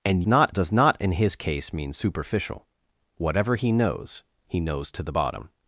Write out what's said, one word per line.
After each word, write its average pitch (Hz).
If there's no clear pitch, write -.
And 95
not 127
does 90
not 127
in 95
his 98
case -
mean 73
superficial; -
whatever 101
he 117
knows, 113
he 90
knows 73
to 90
the 76
bottom. 71